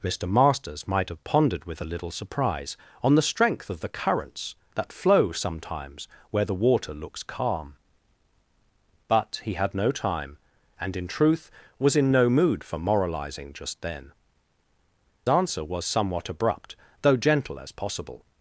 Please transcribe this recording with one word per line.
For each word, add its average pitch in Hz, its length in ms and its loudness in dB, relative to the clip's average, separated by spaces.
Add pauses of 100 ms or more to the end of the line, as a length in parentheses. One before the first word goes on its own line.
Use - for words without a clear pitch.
Mister 92 220 -4
Masters 110 600 2
might 95 220 0
have 82 140 -10
pondered 143 420 2
with 82 160 -8
a 80 80 -6
little 85 220 -6
surprise 90 640 -4 (280)
on 139 120 6
the 151 60 6
strength - 480 0
of 87 120 -6
the 104 80 -6
currents - 640 -4 (200)
that - 180 -4
flow 180 380 4
sometimes 78 760 -6 (240)
where 104 140 2
the 95 100 -2
water 107 380 2
looks 78 300 -10
calm; 82 520 -4 (1300)
but - 360 2
he 107 100 -4
had 98 220 -2
no 104 160 0
time, 76 460 -4 (420)
and 95 180 -6
in 92 100 -6
truth 156 440 0 (260)
was 143 180 2
in 135 180 4
no 123 180 6
mood 131 340 2
for - 140 -6
moralizing 80 760 -2
just - 300 -12
then. 71 300 -8 (1160)
Answer 160 340 2
was 85 220 -6
somewhat 92 440 -2
abrupt, - 460 -2 (280)
though 139 140 6
gentle 139 420 0
as 67 120 -14
possible. 73 540 -8 (160)